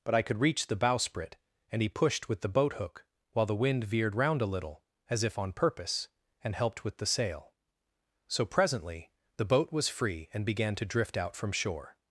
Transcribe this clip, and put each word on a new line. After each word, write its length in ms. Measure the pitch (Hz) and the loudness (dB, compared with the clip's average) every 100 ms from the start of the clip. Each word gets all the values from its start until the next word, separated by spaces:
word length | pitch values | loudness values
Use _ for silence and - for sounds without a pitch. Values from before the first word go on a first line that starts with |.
But 120 | - | 4
I 60 | 113 | 2
could 180 | - 107 | 2 2
reach 280 | 147 - - | 2 2 -4
the 100 | 104 | 0
bowsprit, 580 | 120 123 - - 80 - _ _ _ | 2 2 -2 -4 -10 -12 _ _ _
and 100 | 113 | -2
he 80 | 107 | 0
pushed 380 | - 156 - - | 2 2 2 -4
with 140 | 113 | -4
the 80 | 95 | 0
boat 240 | 127 143 | 2 2
hook, 320 | - 90 - _ _ _ | -2 -8 -10 _ _ _
while 140 | 113 | 0
the 100 | 107 | 0
wind 280 | 104 135 131 | 2 2 0
veered 320 | 107 113 110 | 0 0 2
round 260 | 101 143 151 | 2 2 2
a 80 | 104 | 0
little 340 | 95 78 76 _ _ _ | -2 -6 -12 _ _ _
as 140 | 113 | 0
if 120 | 110 - | 0 -2
on 140 | 95 | -6
purpose 560 | - 170 - 90 - - _ _ _ | 2 0 0 -6 -6 -8 _ _ _
and 120 | 117 | -6
helped 300 | 98 120 - | -2 -2 -2
with 120 | 107 - | -8 -4
the 80 | |
sail; 480 | 104 - 110 73 - _ _ _ _ _ _ _ _ | -2 0 -2 -4 -14 _ _ _ _ _ _ _ _
so 180 | - | -2
presently 680 | 113 - 185 123 82 82 - _ _ - | 2 2 2 0 -6 -10 -14 _ _ -4
the 80 | |
boat 260 | 101 131 165 | 2 4 4
was 180 | 156 143 | -2 -2
free 380 | - 110 82 78 | -2 -2 -2 -6
and 100 | 104 | -4
began 300 | 104 107 107 | -2 0 0
to 120 | 101 | 0
drift 320 | 104 120 110 - | 0 0 0 -2
out 180 | 87 | -4
from 160 | - 107 | -4 -4
shore. 460 | - 104 80 - - _ | -2 -2 -4 -10 -20 _